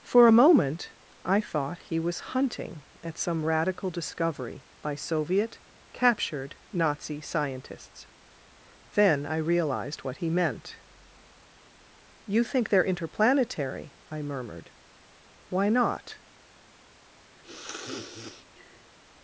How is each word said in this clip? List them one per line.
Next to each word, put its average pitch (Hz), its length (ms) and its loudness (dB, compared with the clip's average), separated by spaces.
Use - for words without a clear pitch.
For 240 260 8
a 226 60 10
moment, 226 600 6
I 196 140 2
thought 156 400 -4
he 160 200 -4
was 170 320 -4
hunting 254 520 -4
at 165 140 -8
some 165 260 -2
radical 165 460 0
discovery 156 760 -6
by 147 140 -4
Soviet, 170 640 -2
captured 156 640 0
Nazi 151 500 -2
scientists. - 880 -6
Then 160 320 4
I 156 120 -2
realized 156 640 0
what 131 180 -6
he 165 120 -2
meant. 160 480 -2
"You 220 180 2
think 247 240 0
they're 190 160 4
interplanetary," 170 1120 -2
I 151 120 -6
murmured. 123 480 -8
"Why 190 200 0
not?" 214 500 -2